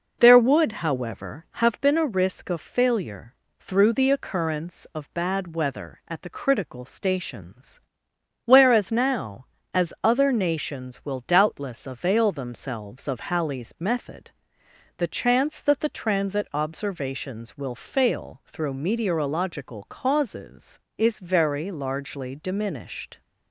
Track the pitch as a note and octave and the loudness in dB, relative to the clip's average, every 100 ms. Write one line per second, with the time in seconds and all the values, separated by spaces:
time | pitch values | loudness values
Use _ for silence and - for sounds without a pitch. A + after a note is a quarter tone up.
0 | _ _ A#3+ B3 A#3 D4+ D4+ - D#3+ C3 | _ _ 8 10 8 4 2 0 -2 -2
1 | A#2 G#2 F#2+ B2+ _ - A#3 - C#4 D#4 | -4 -6 -10 -10 _ 0 0 2 2 2
2 | D#4 F#3 F#3 - - E3+ - - B3 A#3 | 0 0 0 -2 -6 -8 -4 0 2 0
3 | B2+ G2+ A2+ _ _ _ - F#3 G#3+ A3+ | -4 -10 -14 _ _ _ -2 4 4 4
4 | C4 C#4 - F#3 E3 D3+ E3+ - - D#3 | 2 2 -2 -2 0 -2 -6 -12 -10 -10
5 | C#3+ - F3+ G3 F3+ E3 D3 G#2+ E2+ - | -8 -4 -2 -2 -4 -2 -2 -2 -12 -14
6 | _ D#3+ - - - B3 - B2 B2 - | _ -10 -10 -4 0 0 -2 -10 -12 -4
7 | F#3+ F#3 - A2+ F2+ G#2 - - _ _ | -2 -2 -4 -10 -12 -16 -20 -20 _ _
8 | _ _ _ _ - C4 C4 A#3 G3 A3+ | _ _ _ _ 6 8 8 4 4 0
9 | C4 A#3+ A2+ G2+ - _ _ F#3+ F3 - | 0 0 -4 -8 -16 _ _ 0 0 0
10 | G#3+ A#3 C#4 A#3+ F3+ D#3+ - C#3 B2+ - | 2 4 2 2 0 0 -4 -6 -8 -10
11 | D3 C3 - F3+ G3+ - C#3 A#2+ C3+ B2+ | -6 -6 4 4 4 0 -8 -8 -10 -4
12 | F3 G#3+ A3 D3 B2 A#2+ - A2+ G#2 A#2+ | 0 2 2 0 -8 -6 -6 -6 -8 -8
13 | - B2+ - F3 D#3+ C3 A#2 - F3+ B3 | -6 -6 -2 -2 -2 -4 -8 -6 -4 -4
14 | - - - _ _ _ _ _ _ - | -6 -18 -20 _ _ _ _ _ _ -6
15 | E3+ - B3 B3 D4 - - D4 D#4 - | -4 0 2 2 0 -2 0 2 0 -4
16 | A3+ G3 G3 G3+ - D3 D#3 E3 G#3 F3+ | -2 -2 0 -4 -4 -4 -4 -4 -6 -4
17 | C3+ C3 C#3+ A2+ A#2 - C3+ B2 - C4+ | -6 -4 -8 -10 -12 -8 -8 -8 -4 0
18 | B3+ C3 C2+ - _ - D3+ C3+ D#3+ A3+ | 2 0 -8 -16 _ -4 -4 -2 -2 0
19 | G#3+ E3 C#3+ D#3 F#3 D3 - A2 - - | 0 0 0 0 -2 -6 -10 -12 -12 -4
20 | C4 D4 C4+ G2+ C#2 C2 - - _ - | 0 2 0 -6 -12 -18 -20 -20 _ 0
21 | A3+ - F3 F3+ D#3 C#3+ F3+ E3 C3+ C#3 | 0 0 0 2 2 0 -4 -4 -4 -4
22 | C#3 C#3+ B2+ C#3 - G3 G#3 C3+ F#2 - | -6 -8 -8 -6 -4 -2 -2 -4 -8 -12
23 | - - _ _ _ | -14 -18 _ _ _